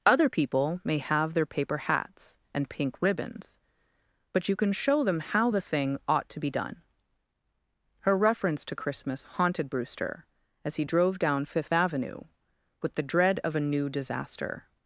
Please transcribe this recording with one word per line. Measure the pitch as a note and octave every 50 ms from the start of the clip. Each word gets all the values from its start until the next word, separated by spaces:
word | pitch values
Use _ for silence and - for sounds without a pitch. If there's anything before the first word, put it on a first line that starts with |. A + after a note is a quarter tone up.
| _
Other | F#3+ B3 C4+ D#4+ B3+
people | - F#3+ C#3+ - - C3 C#3 D3+ F3 F3+ _
may | - D#3
have | D3 - - D#3 D3+ D#3 D#3+ D#3+
their | E3 D#3
paper | - - - C#3+ - D3+
hats | D3 - - D#3 - - - _ - - - - _ _ _ -
and | C#3+ C#3+ -
pink | - - C#3+ C3 - -
ribbons, | - G3 G3 - - - - - - - - _ _ _ _ _ _ _ _ _ _ _ _ _ _ _ -
but | F#3 F3+ -
you | G3
can | - G#3+ G3+
show | G3 - - C#4+ C#4 D4+ C#4
them | G#3 F3 D#3+
how | D#3 - - G#3+ A#3 A#3+
the | A3 G3
thing | - - - D3 C#3 C3+ C#3 - _ -
ought | D#3 D3+ - _
to | - D3+
be | C#3 C#3+
done." | - B2+ - - - - _ _ _ _ _ _ _ _ _ _ _ _ _ _ _ _ _ _ _ _ _ _ _ _
Her | - G3 G3
reference | F#3+ G#3 G#3+ A3+ - - F3+ D3+ D3 -
to | - D3
Christmas | - - C#3+ C#3 - - C#3 C3 B2+ -
haunted | - - - F3+ F3 F3 - D3+ C3+
Brewster, | - B2+ A#2+ - - - - - - - - _ _ _ _ _ _ _ _
as | D#3 -
he | - D3+
drove | E3 - E3+ F3+ F#3 F#3+ F3+
down | E3 D3+ C#3+ C#3 C#3+
Fifth | - - E3 D3 -
Avenue, | E3 E3 F3+ F3+ D#3+ C3 B2 - - - - - _ _ _ _ _ _ _ _ _ _
with | - - -
the | -
dread | C#3+ C3+ - F3 F3+ F#3+ G3 F#3+
of | - E3 D3+
a | D#3
new | D3 D3 D3 C#3+ C#3+ C#3+
disaster. | C#3 C#3+ C3+ - B2 C3 - - - - - - - - - _ _ _ _